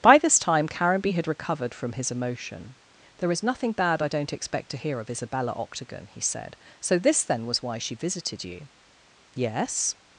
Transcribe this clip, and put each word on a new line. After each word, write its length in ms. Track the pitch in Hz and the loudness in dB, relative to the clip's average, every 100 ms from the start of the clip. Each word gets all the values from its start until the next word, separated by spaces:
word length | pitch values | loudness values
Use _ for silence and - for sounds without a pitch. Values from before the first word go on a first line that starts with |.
By 160 | - 294 | 12 10
this 220 | 311 - | 8 2
time 280 | - 156 156 | 4 4 2
Caranby 460 | - 175 190 196 | 2 2 4 2
had 140 | 175 160 | 0 -2
recovered 480 | 151 - 165 123 | -4 -2 -2 -2
from 180 | - 123 | -4 -6
his 160 | 135 127 | -4 -4
emotion. 640 | 123 123 123 - 95 104 131 _ - - - | -2 -4 -4 -10 -12 -14 -18 _ -20 -20 -4
"There 120 | 175 | 0
is 120 | 170 | 2
nothing 300 | 226 254 240 | 0 0 -2
bad 280 | 214 180 160 | 0 2 2
I 60 | 151 | 0
don't 260 | 151 147 | 0 -2
expect 360 | - - 139 - | -6 -6 -6 -6
to 80 | 135 | -8
hear 220 | 156 127 | -4 -4
of 120 | 110 | -6
Isabella 420 | 120 113 131 120 | -8 -4 -2 -2
Octagon," 560 | - 117 - - 95 95 | -4 -8 -10 -12 -14 -14
he 140 | - | -6
said, 340 | - 113 - - - - | -6 -4 -10 -16 -20 -12
"so 180 | - 180 | 0 4
this 240 | 233 311 | 4 2
then 240 | - 123 117 | 0 -2 -2
was 160 | 120 | -4
why 160 | 123 117 | -4 -6
she 180 | - 120 | -8 -6
visited 460 | 170 185 - 104 | -6 -6 -8 -8
you?" 280 | 92 90 143 _ - _ _ _ - | -10 -12 -16 _ -20 _ _ _ -14
"Yes. 600 | 131 120 117 247 - - - _ | -4 -2 -2 -4 -2 -4 -6 _